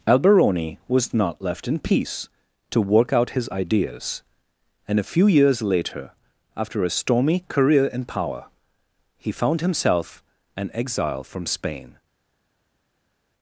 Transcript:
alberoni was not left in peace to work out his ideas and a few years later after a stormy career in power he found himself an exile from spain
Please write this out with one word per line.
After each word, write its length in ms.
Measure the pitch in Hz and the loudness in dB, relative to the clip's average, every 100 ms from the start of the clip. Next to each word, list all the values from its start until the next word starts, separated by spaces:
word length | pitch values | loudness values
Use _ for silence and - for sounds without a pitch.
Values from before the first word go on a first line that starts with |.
| - | 4
alberoni 720 | 131 175 202 123 87 80 82 - | 4 6 6 4 2 -4 -8 -2
was 260 | 127 123 | -2 0
not 260 | 113 92 - | 0 -2 -2
left 260 | 92 87 - | -6 -6 -4
in 100 | 156 | -4
peace 500 | - 165 80 - - _ _ _ _ | 0 -2 -2 -10 -14 _ _ _ _
to 100 | 120 | -2
work 320 | 98 107 123 | 4 4 4
out 240 | 127 123 131 | 0 0 -2
his 120 | 113 | -4
ideas 720 | 95 87 107 85 - - - _ _ _ _ _ _ - | -6 0 0 0 -6 -12 -12 _ _ _ _ _ _ -4
and 100 | 104 | -2
a 60 | |
few 240 | 98 165 208 | 0 2 4
years 340 | 156 139 127 | 6 4 2
later 500 | 107 92 82 73 67 _ _ _ _ - | 0 0 -2 -10 -14 _ _ _ _ -8
after 280 | 110 107 | -6 -2
a 60 | 90 | -2
stormy 540 | - - 123 139 175 - | -2 0 2 2 -2 -2
career 360 | - 135 147 135 | 0 4 4 2
in 200 | 123 127 | -4 -6
power 400 | - 82 62 - _ _ _ _ _ _ _ | -6 -6 -6 -14 _ _ _ _ _ _ _
he 140 | 113 | -8
found 280 | - 123 165 | -2 -2 0
himself 640 | 175 165 117 90 82 - _ _ _ - | -2 0 2 0 -2 -16 _ _ _ -8
an 140 | 98 | -6
exile 480 | 113 127 - 78 67 | -6 -6 -4 -4 -4
from 240 | 69 92 87 | -8 -10 -8
spain 540 | - 85 71 64 - _ _ _ _ _ _ _ _ _ _ _ _ _ _ | -6 -6 -8 -14 -20 _ _ _ _ _ _ _ _ _ _ _ _ _ _